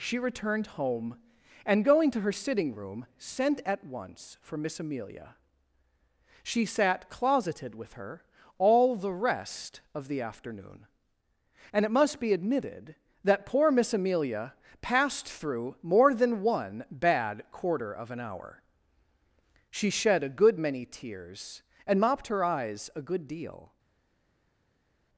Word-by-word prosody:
She 240 - -2
returned 215 -7 -4
home 120 -3 -4 0.4
and, 210 +1 +3
going 295 +2 +7
to 230 -3 -3
her 205 0 0
sitting 200 - -2
room, 105 +3 -12
sent 275 0 -2
at 195 +1 -2
once 120 - -14
for 160 - -11
Miss 160 +2 -6
Amelia. 150 -7 -10 1.1
She 235 -2 -1
sat 190 -3 +1
closeted 175 - -1
with 115 -1 -14
her - - -14 0.3
all 235 +6 +6
the 200 -2 -4
rest 235 +8 -4
of 150 -3 -9
the 145 -2 -4
afternoon, 110 -3 -12 0.8
and 210 +1 +3
it 215 - -3
must 295 +4 +3
be 230 -4 +1
admitted 195 - -3 0.3
that 200 0 +3
poor 295 +5 +4
Miss 240 -4 +2
Amelia 145 - -2 0.3
passed 275 +2 +1
through 130 -4 -6
more 240 +11 +6
than 235 -3 +1
one 195 - -2
bad 120 -9 0
quarter 160 - -4
of 115 +1 -12
an 125 -1 -9
hour. 110 -7 -12 1.1
She 205 -2 -1
shed 185 -4 +3
a 140 - -4
good 210 - +5
many 140 -6 -3
tears, 95 -6 -13 0.2
and 200 -1 +3
mopped 240 +6 +1
her 195 -5 0
eyes 110 -12 -3
a 155 - -9
good 175 +1 -5
deal. 155 +3 -12
185 Hz, 140 wpm, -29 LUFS, -, 1.1 s, going